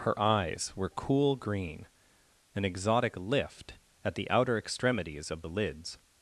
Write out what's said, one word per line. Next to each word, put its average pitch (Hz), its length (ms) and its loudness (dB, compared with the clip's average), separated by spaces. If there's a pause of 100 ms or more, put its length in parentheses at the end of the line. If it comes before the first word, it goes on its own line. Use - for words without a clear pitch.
Her 110 180 2
eyes 104 600 2
were 95 120 -2
cool 139 460 2
green 98 500 -4 (680)
an 101 80 0
exotic 104 540 2
lift 95 560 -4 (320)
at 101 100 -2
the 101 140 -4
outer 120 280 4
extremities 87 720 -2
of 80 140 -6
the 82 80 -10
lids. 82 480 -4 (240)